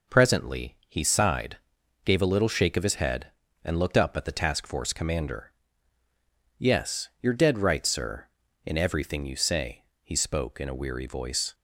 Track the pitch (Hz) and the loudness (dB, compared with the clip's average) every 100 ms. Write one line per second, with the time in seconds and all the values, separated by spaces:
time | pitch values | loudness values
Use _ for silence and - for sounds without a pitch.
0 | _ 127 127 95 - 65 60 _ _ - | _ 6 6 4 -2 -6 -8 _ _ -4
1 | 76 - 104 65 57 - _ _ _ _ | 0 4 2 2 -6 -14 _ _ _ _
2 | - 95 92 98 110 - 90 90 98 - | 2 2 4 2 2 2 2 2 -2 -2
3 | 71 62 - _ _ _ - 82 90 123 | -2 -4 -8 _ _ _ -4 0 2 2
4 | 78 71 76 - 80 71 - 67 60 - | 2 -2 -6 -2 -2 -4 -6 -6 -6 -4
5 | 80 82 73 62 - _ _ _ _ _ | -2 -2 -4 -8 -12 _ _ _ _ _
6 | _ _ _ _ _ _ 123 113 - - | _ _ _ _ _ _ 2 2 0 -8
7 | - _ 123 123 160 113 98 76 - - | -10 _ -2 4 4 4 2 2 0 -2
8 | 58 55 - _ _ _ - 80 90 80 | -4 -8 -16 _ _ _ -4 0 0 0
9 | 69 73 69 67 - 82 64 - _ _ | -4 -6 -6 -4 0 0 -2 -10 _ _
10 | _ 76 - 78 60 - 69 65 67 62 | _ -2 0 -2 -4 -6 -8 -6 -6 -6
11 | 65 65 62 64 - - | -6 -6 -6 -4 -6 -8